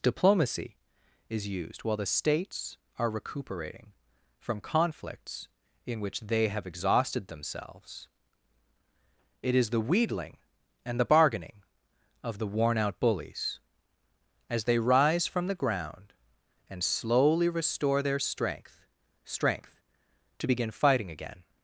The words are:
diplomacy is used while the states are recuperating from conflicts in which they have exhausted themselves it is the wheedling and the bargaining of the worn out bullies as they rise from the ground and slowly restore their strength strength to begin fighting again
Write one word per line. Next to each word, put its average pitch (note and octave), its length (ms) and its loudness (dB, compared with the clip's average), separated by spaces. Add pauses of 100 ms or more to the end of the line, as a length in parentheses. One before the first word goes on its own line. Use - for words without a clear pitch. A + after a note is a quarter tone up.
diplomacy F3+ 720 2 (520)
is G#2 180 -4
used F#2 360 -6
while A2 140 0
the G#2 100 -4
states - 720 -2 (200)
are A#2 140 0
recuperating G#2 800 -8 (480)
from G#2+ 200 -4
conflicts - 880 -4 (380)
in A#2 140 -4
which G2+ 220 -4
they A2+ 260 2
have G2+ 180 -4
exhausted F#2+ 600 0
themselves - 800 -12 (1400)
it B2+ 100 0
is B2 160 4
the A#2 100 2
wheedling A2+ 580 0 (460)
and A#2+ 160 -4
the A#2+ 60 2
bargaining C3 560 4 (640)
of G#2+ 160 -6
the G#2+ 80 -2
worn A2+ 320 2
out G#2 200 -2
bullies F2 600 -2 (920)
as A#2 140 -2
they A#2+ 160 2
rise C#3 480 4
from F3 180 -2
the F#3+ 100 -2
ground G2 580 -4 (540)
and F2+ 160 -6
slowly D3 640 4
restore D3+ 540 0
their C#3 180 -2
strength - 640 -4 (400)
strength - 580 -4 (580)
to - 80 -2
begin A#2 260 2
fighting B2 400 2
again D#2 320 -12 (200)